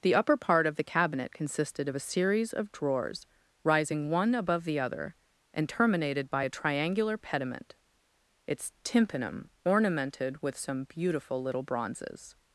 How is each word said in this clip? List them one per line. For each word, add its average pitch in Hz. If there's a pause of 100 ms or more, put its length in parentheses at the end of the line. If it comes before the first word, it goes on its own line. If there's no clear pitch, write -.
The 185
upper 220
part 165
of 151
the 156
cabinet 156
consisted 147
of 135
a 143
series 202
of 208
drawers, - (380)
rising 156
one 196
above 170
the 151
other, 120 (380)
and 156
terminated 151
by 135
a 135
triangular 185
pediment, - (720)
its - (120)
tympanum 127 (140)
ornamented 156
with 143
some 135
beautiful 156
little 131
bronzes. 120 (180)